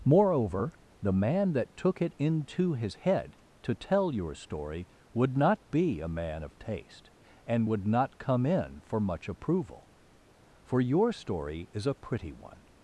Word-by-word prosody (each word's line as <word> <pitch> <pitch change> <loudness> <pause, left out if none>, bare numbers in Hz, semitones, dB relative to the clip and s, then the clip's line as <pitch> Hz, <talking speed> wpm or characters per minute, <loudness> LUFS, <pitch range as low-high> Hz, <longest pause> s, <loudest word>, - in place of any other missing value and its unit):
Moreover, 145 - +5 0.3
the 100 -1 +1
man 170 - +3
that - - -1
took 185 0 +1
it 170 - 0
into 160 +4 +1
his 110 -8 -4
head 190 - 0 0.3
to - - -1
tell 190 -4 +2
your 85 -10 -4
story 75 +7 -8 0.3
would 130 +3 +2
not 155 +9 +4
be 160 - +2
a 80 - -5
man 80 -1 -5
of 70 - -13
taste, - - -10 0.3
and 115 -1 +2
would 110 -2 -1
not 120 +5 +2
come 125 -1 +2
in 185 +6 0
for 110 - -1
much 90 -6 -2
approval. - - -3 0.7
For 125 - +2
your 175 - +4
story 80 - -6
is 105 +3 -5
a 140 - +2
pretty 95 - -7
one. - - -20
125 Hz, 165 wpm, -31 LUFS, -, 0.7 s, Moreover